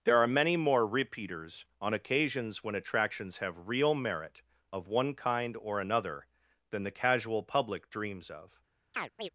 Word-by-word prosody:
There 120 - +7
are 115 0 +7
many 145 +7 +5
more 135 -8 +4
"repeaters" 100 -9 -4
on - - -1
occasions 130 -6 0
when - - -5
attractions 95 -4 -1
have 90 -2 -6
real 140 +6 +4
merit 140 -3 -4 0.3
of 95 -1 -7
one 130 +7 +1
kind 120 -3 -1
or 105 -1 -3
another 110 +4 -1 0.4
than 100 - -4
the 100 - -6
casual 115 -4 +2
public 135 -7 -1
dreams 100 -5 -7
of. - - -16
115 Hz, 150 wpm, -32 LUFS, 100-130 Hz, 0.4 s, There